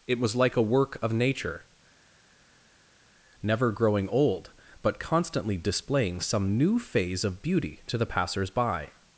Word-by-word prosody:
It 125 -1 +1
was 120 -2 0
like 125 0 +3
a 120 - +5
work 130 +5 +2
of 115 0 0
nature, 125 +4 0 1.8
never 110 +3 +2
growing 105 -2 +2
old, - - +1 0.3
but - - 0
constantly 165 - -1
displaying 100 +1 -1
some 100 +3 0
new 185 - +4
phase 95 - -1
of 95 -2 -3
beauty 165 -1 -2
to - - -2
the - - +1
passers 95 -1 -2
by. 95 - -1
115 Hz, 145 wpm, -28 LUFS, 100-130 Hz, 1.8 s, a